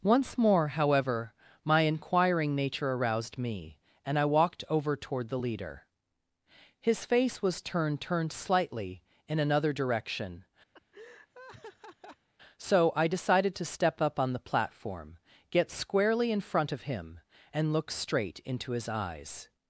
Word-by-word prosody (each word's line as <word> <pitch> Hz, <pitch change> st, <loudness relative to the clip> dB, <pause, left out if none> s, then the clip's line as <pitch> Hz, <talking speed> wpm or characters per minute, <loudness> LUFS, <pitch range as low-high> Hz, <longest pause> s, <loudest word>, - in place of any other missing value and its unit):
Once 240 Hz, +6 st, +4 dB
more, 200 Hz, -, +5 dB
however, 135 Hz, -6 st, +1 dB, 0.3 s
my 155 Hz, +1 st, +5 dB
inquiring 160 Hz, 0 st, +2 dB
nature 140 Hz, 0 st, -1 dB
aroused 115 Hz, -2 st, -2 dB
me 95 Hz, -11 st, -6 dB, 0.3 s
and 140 Hz, +2 st, -2 dB
I 145 Hz, -, +4 dB
walked 155 Hz, +4 st, +3 dB
over 150 Hz, -2 st, 0 dB
toward 125 Hz, -5 st, -6 dB
the 130 Hz, -, -3 dB
leader. 115 Hz, -6 st, -6 dB, 0.9 s
His 230 Hz, -1 st, +1 dB
face 245 Hz, -2 st, +2 dB
was 185 Hz, -4 st, 0 dB
turned 155 Hz, -5 st, -2 dB
turned 165 Hz, -3 st, -2 dB
slightly 115 Hz, -, -1 dB, 0.3 s
in 155 Hz, +1 st, -2 dB
another 150 Hz, 0 st, +2 dB
direction, 110 Hz, -8 st, -3 dB, 2.1 s
so 170 Hz, -5 st, +4 dB
I 160 Hz, +1 st, +4 dB
decided 185 Hz, +1 st, +3 dB
to 175 Hz, -, -5 dB
step 165 Hz, +1 st, 0 dB
up 150 Hz, -2 st, 0 dB
on 130 Hz, -1 st, +1 dB
the 125 Hz, -, -4 dB
platform, 85 Hz, -6 st, -4 dB, 0.3 s
get 175 Hz, -2 st, +2 dB
squarely 225 Hz, +4 st, +1 dB
in 210 Hz, -, 0 dB
front 170 Hz, -7 st, -1 dB
of 145 Hz, -, -6 dB
him 85 Hz, -, -8 dB, 0.3 s
and 155 Hz, +1 st, 0 dB
look 155 Hz, 0 st, -1 dB
straight -, -, -2 dB
into 130 Hz, 0 st, -6 dB
his 120 Hz, -1 st, -4 dB
eyes. 95 Hz, -10 st, -6 dB
150 Hz, 135 wpm, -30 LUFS, 120-175 Hz, 2.1 s, more